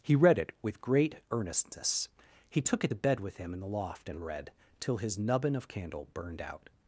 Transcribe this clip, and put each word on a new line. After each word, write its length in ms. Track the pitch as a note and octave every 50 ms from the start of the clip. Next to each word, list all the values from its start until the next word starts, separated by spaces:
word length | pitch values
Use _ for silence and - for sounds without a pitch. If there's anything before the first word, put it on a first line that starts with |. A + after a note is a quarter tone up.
He 140 | _ - D3
read 240 | C#3 D#3+ F3+ D#3+ A2
it 120 | D#2+ - - _
with 200 | - G#2+ - -
great 340 | - B2 C3 C#3+ D3+ D#3 D#3 - _ _
earnestness. 760 | - A#2 G#2 F2 D#2+ - - - - D#2+ - - - - - - _ - - - - - _ _
He 120 | - D#3
took 220 | C3+ - - A3 -
it 80 | C#3+
to 60 | A2+
bed 240 | G2 - C#3 C3+ -
with 180 | G2 G2 -
him 160 | - F2+ E2+ F2+
in 60 | F2+
the 80 | G2
loft 420 | G2 G#2 G#2 G2 E2+ E2 - _ -
and 160 | D2+ E2 E2+
read 260 | D#2+ D2+ D2+ C#2 - _ _ _ _ _ _
till 180 | - - B2
his 220 | G#2 A#2 A2 G2 G2+
'nubbin' 360 | G#2 A2+ B2 B2+ C3 D3 C#3
of 120 | C3 -
candle 400 | _ - G#2 F2+ E2 D2+ D2 C#2 - _
burned 280 | - E2+ F2 E2 D2+
out. 280 | D2 D2 - - _ - _ _ _